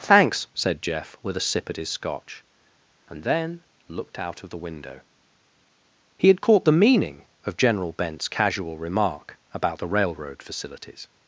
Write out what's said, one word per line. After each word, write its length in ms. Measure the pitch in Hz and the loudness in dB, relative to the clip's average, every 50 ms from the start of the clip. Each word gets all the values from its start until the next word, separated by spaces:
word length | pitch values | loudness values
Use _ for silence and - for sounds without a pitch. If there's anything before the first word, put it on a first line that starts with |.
"Thanks," 460 | - - 202 196 175 113 - - - _ _ | 6 8 8 8 8 6 2 -4 -8 _ _
said 260 | - - 92 85 80 | -2 -2 -2 -2 -2
Jeff, 340 | - 85 80 78 78 - - _ | -4 -4 -4 -4 -6 -8 -18 _
with 160 | - 101 90 | -6 -6 -4
a 20 | 92 | -4
sip 300 | - - - 92 - - | -4 -2 -2 -2 -2 -4
at 80 | - | -8
his 120 | - 82 - | -6 -6 -8
Scotch, 540 | - - - 85 73 - _ - - - _ _ _ _ _ _ _ _ _ _ _ _ _ | -8 -6 -4 -6 -6 -6 _ -14 -18 -18 _ _ _ _ _ _ _ _ _ _ _ _ _
and 160 | _ 78 76 80 | _ -14 -8 -2
then 360 | 117 147 165 160 165 170 170 _ _ _ _ _ | 0 0 0 -2 -4 -8 -12 _ _ _ _ _
looked 300 | - 82 92 - - - | -10 -8 -8 -8 -8 -8
out 240 | - 90 87 82 - | -8 -8 -8 -8 -10
of 80 | - 90 | -14 -12
the 80 | - | -10
window. 440 | 85 82 85 80 76 69 69 67 67 _ _ _ _ _ _ _ _ _ _ _ _ _ _ _ _ _ _ _ _ _ _ _ | -10 -8 -8 -10 -10 -12 -14 -16 -16 _ _ _ _ _ _ _ _ _ _ _ _ _ _ _ _ _ _ _ _ _ _ _
He 100 | _ - | _ 6
had 140 | 190 190 - | 6 6 6
caught 240 | - - 220 190 - | 6 4 4 6 6
the 60 | 156 | 4
meaning 500 | 151 165 196 247 269 196 110 78 71 71 - _ _ _ _ | 4 6 6 6 6 4 2 0 -6 -14 -20 _ _ _ _
of 100 | 104 90 | -8 0
General 360 | - 131 120 110 98 92 82 | 2 2 2 4 2 -2 -4
Bent's 360 | 80 - 92 82 80 78 - | -4 -4 -4 -4 -4 -6 -10
casual 520 | - - - 107 101 90 101 90 82 80 78 | -8 -2 0 0 0 0 -2 -6 -8 -8 -6
remark 580 | 80 85 90 107 104 92 76 71 - - - _ _ _ - | -6 -2 0 2 2 0 0 -6 -14 -20 -20 _ _ _ -6
about 280 | 90 - 87 82 - | -2 -2 -2 -2 -4
the 80 | 90 | -6
railroad 540 | 85 95 104 101 90 82 76 76 71 69 - | -2 0 0 0 0 -2 -6 -10 -12 -12 -14
facilities. 680 | - - - - - 71 69 - - - - - - _ _ _ _ | -14 -12 -12 -10 -10 -12 -14 -14 -16 -18 -18 -18 -20 _ _ _ _